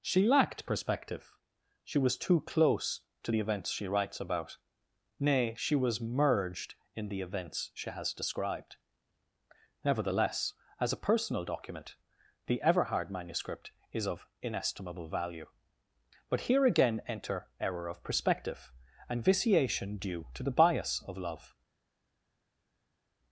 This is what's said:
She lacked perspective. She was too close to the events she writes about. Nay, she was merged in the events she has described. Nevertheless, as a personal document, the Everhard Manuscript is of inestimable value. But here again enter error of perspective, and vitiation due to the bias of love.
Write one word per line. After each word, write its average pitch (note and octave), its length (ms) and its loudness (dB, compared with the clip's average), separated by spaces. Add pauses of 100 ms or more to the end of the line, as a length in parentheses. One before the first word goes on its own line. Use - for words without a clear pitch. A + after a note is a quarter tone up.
She F#3+ 260 4
lacked - 380 4
perspective. - 720 -4 (460)
She - 160 0
was B2+ 180 2
too E3+ 240 2
close - 600 2 (220)
to - 80 -2
the A2+ 120 2
events G2+ 300 -2
she - 180 -4
writes G2 320 0
about. F2 360 -2 (640)
Nay, B2+ 380 2
she - 180 0
was B2 260 2
merged A#2 760 0 (180)
in G#2+ 140 -4
the G2 120 -2
events F2+ 540 -6
she - 160 -8
has F2 220 -6
described. - 640 -6 (1080)
Nevertheless, G#2+ 680 0 (260)
as - 120 0
a - 120 -6
personal D#3 400 0
document, F2 520 -8 (500)
the A#2+ 140 0
Everhard A#2 500 2
Manuscript F2 600 -6 (200)
is G#2+ 160 -2
of F2+ 200 -4 (160)
inestimable F#2 680 -6
value. F2 380 -4 (840)
But - 120 0
here C4+ 260 4
again B2+ 400 4
enter G#2 420 -6 (100)
error F2+ 300 -2
of - 140 -8
perspective, - 720 -2 (360)
and A#2+ 160 -4
vitiation D3 720 2
due F2 380 -4
to - 80 -8
the C3+ 80 0
bias D#3 560 4
of F#2+ 100 -6
love. F2 400 -8 (1800)